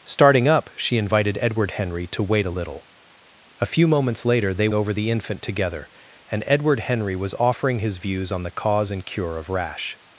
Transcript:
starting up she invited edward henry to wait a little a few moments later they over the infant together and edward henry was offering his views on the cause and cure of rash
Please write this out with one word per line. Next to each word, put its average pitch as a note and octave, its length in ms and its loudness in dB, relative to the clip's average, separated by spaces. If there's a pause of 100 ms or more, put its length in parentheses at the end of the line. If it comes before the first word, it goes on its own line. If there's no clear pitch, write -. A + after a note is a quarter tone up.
starting C3+ 440 6
up D#3 280 2
she - 220 0
invited G#2 440 2
edward A2 300 0
henry F2 360 -4
to - 160 -4
wait G#2 220 2
a F2+ 60 -2
little E2+ 380 -6 (720)
a A2+ 60 0
few E3 200 2
moments C#3 380 2
later A2 300 2
they G#2+ 180 2
over G#2 200 0
the G#2+ 160 -2
infant A2 320 -4
together F2+ 480 -4 (400)
and A2 160 -4
edward C#3+ 360 2
henry G#2+ 340 -2
was F#2+ 180 -4
offering B2 460 0
his G2+ 180 -2
views F#2+ 340 -4
on F#2 120 -4
the F2 80 -6
cause G#2 400 0
and F#2+ 120 -6
cure E2 340 -6
of D#2+ 120 -8
rash F2 500 -6 (180)